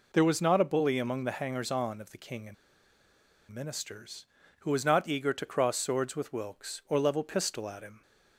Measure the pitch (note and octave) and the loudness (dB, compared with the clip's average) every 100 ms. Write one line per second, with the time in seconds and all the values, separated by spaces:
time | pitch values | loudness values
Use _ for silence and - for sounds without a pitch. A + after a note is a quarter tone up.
0 | _ E3 D#3+ D3+ E3 F#3+ D#3+ D#3 D3+ C3 | _ 4 4 4 4 4 4 4 2 2
1 | A#2+ C3 B2 - C3+ B2+ A#2 C3 A#2+ G#2+ | 0 -2 -4 -4 -4 -4 -2 -2 -2 -6
2 | G#2+ - - A#2+ G#2+ G#2 _ _ _ _ | -14 -18 -12 -12 -12 -20 _ _ _ _
3 | _ _ _ _ - G#2+ D3 C3+ - G#2+ | _ _ _ _ -16 -10 -8 -8 -10 -12
4 | - - - _ _ _ D3+ C#3 C#3+ D#3+ | -16 -18 -20 _ _ _ -2 0 4 4
5 | E3 C#3+ C#3 C3 - - B2 - - C3 | 2 -2 0 -2 -2 2 2 2 0 0
6 | B2+ - C#3 A#2+ G#2 - - - _ C#3+ | 0 -4 -6 -6 -6 -10 -14 -14 _ 2
7 | C#3+ C#3+ D3+ G3 - - G#2 G2+ G#2 G#2+ | 4 2 -2 -2 -2 -4 -8 -10 -16 -20
8 | _ _ _ | _ _ _